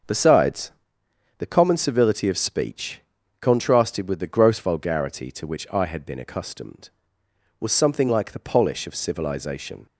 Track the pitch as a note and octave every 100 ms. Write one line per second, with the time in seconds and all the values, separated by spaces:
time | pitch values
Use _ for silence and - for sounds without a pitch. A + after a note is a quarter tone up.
0 | - G#2+ D#3+ B2+ C#2 - - _ _ _
1 | _ _ _ _ - - F3+ E3+ - A#2+
2 | A2+ G#2 G2+ F2 - - A#1 - - -
3 | _ _ _ _ C3 B2 - B2 A2+ -
4 | F#2+ F2 E2+ A2+ A2+ A2 F#2 E2 E2+ D#2
5 | C#2 - B1+ - D2+ D#2 - G2+ F2 D#2+
6 | C2+ C2 B1 - - - G#1+ - - _
7 | _ _ _ _ _ _ A2+ - D3+ C#3+
8 | C3 A2+ G2 - - B2 F#2 - D#2+ -
9 | - E2+ D2+ C#2 C#2+ C#2 - G1+ -